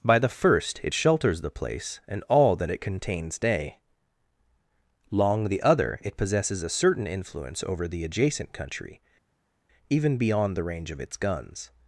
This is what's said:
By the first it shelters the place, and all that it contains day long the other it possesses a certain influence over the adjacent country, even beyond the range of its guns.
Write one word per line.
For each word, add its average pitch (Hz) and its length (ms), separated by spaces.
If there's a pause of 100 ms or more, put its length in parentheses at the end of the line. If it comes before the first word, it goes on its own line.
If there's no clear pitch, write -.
By 117 160
the 123 100
first - 540
it - 100
shelters 123 500
the 76 80
place, - 580
and 101 200
all 127 280
that 87 140
it - 120
contains 90 580
day 90 400 (1300)
long 104 380
the 98 140
other 117 400
it - 140
possesses 98 460
a 82 80
certain 175 360
influence 80 580
over 87 240
the 85 160
adjacent 113 480
country, - 480 (880)
even 147 280
beyond 107 400
the 90 60
range 82 280
of 71 100
its - 160
guns. 69 540 (160)